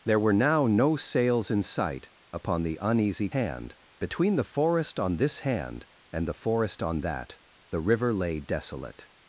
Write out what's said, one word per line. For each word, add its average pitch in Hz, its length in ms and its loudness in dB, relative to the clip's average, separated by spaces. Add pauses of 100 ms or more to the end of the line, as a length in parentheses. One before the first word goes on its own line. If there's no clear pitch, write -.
There 110 140 4
were 107 140 4
now 139 340 4
no 120 280 4
sails 123 560 0
in 104 100 2
sight 80 480 -4 (240)
upon 85 300 -2
the 80 180 -2
uneasy 104 480 2
hand. 67 460 -4 (240)
Between 185 360 0
the 131 100 2
forest 165 540 0
on 92 180 0
this 139 240 0
hand, 64 460 -4 (260)
and 82 160 -2
the 80 60 -4
forest 113 480 -2
on 82 180 0
that, 73 380 -6 (320)
the 85 100 -2
river 113 320 2
lay 87 260 -2
desolate. 71 720 -8 (200)